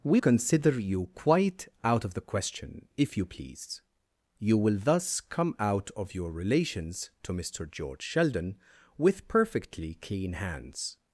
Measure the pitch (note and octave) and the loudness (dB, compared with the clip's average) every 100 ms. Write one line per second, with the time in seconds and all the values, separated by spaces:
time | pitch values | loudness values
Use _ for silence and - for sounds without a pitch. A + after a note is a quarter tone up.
0 | C#3+ G#3+ C#3 A#2+ - D#3+ D3+ B2+ G2 F#2 | 6 6 6 4 4 4 4 2 0 -2
1 | F2+ - D3 E3+ G3 F#3 - _ A#2 A#2 | -2 -2 4 4 4 -2 -18 _ 0 2
2 | G2+ G2 - G2+ - - - D#2 - - | 0 -8 -4 -4 -4 -8 -12 -14 -12 -2
3 | C#3+ - F#2 - C2 - - - _ _ | 0 0 -4 -6 -14 -14 -14 -14 _ _
4 | _ _ _ _ G#2+ A2 G#2+ G2+ A2+ F3 | _ _ _ _ 2 4 4 2 2 2
5 | F3 - _ - E3+ - G#2 G2+ - - | 0 -6 _ -2 -2 0 0 0 -2 -10
6 | F#2+ F#2 E2+ E2 F#2+ D3 E3+ - E2 F2+ | -8 -6 -6 -4 0 2 0 -4 -8 -10
7 | - _ - F2+ - - D#2 - C#2+ C2+ | -12 _ -6 -6 -6 -8 -10 -8 -8 -8
8 | - D#3+ E3 G2+ F2+ G2+ _ - _ - | -4 0 2 0 -4 -8 _ -20 _ 2
9 | E3+ F#3+ - A3+ A3 A2+ - - D#2+ D#2+ | 2 2 0 0 2 -2 -6 -10 -10 -10
10 | - G2+ F#2+ F2+ G2 C#2+ B1+ - - - | -6 -4 -4 -4 -6 -6 -10 -10 -10 -12
11 | _ | _